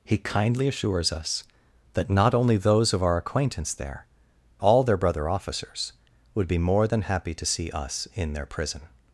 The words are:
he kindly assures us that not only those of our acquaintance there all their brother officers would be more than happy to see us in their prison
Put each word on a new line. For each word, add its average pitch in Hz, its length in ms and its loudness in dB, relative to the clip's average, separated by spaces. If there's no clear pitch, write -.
he 107 140 0
kindly 120 500 0
assures 95 440 -2
us 80 320 -6
that - 160 -2
not 101 240 4
only 120 240 4
those 107 360 4
of 92 100 0
our 87 140 4
acquaintance - 560 -4
there - 340 -10
all 117 260 4
their 110 140 2
brother 85 300 0
officers - 640 -8
would 98 140 0
be 90 100 2
more 95 300 2
than 110 140 0
happy 92 320 -4
to - 120 -8
see - 260 -4
us - 420 -8
in 78 200 -4
their 71 120 -6
prison 73 360 -8